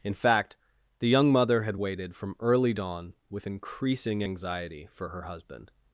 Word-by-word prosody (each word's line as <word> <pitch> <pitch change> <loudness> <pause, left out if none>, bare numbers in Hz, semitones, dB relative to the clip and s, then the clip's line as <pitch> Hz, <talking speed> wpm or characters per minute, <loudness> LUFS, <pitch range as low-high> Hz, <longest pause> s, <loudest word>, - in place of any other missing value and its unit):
In 100 - -4
fact, 100 - +3 0.4
the 120 - 0
young 135 +4 +6
mother 125 -3 +4
had 110 -2 -4
waited 95 -3 -6
from 100 -2 -9
early 120 0 +3
dawn 90 -4 -7 0.2
with 100 0 -9
increasing 110 +2 -3
anxiety 90 -5 -7
for 90 -3 -10
her 90 +1 -11
husband. 85 -1 -14
100 Hz, 160 wpm, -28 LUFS, 90-115 Hz, 0.4 s, young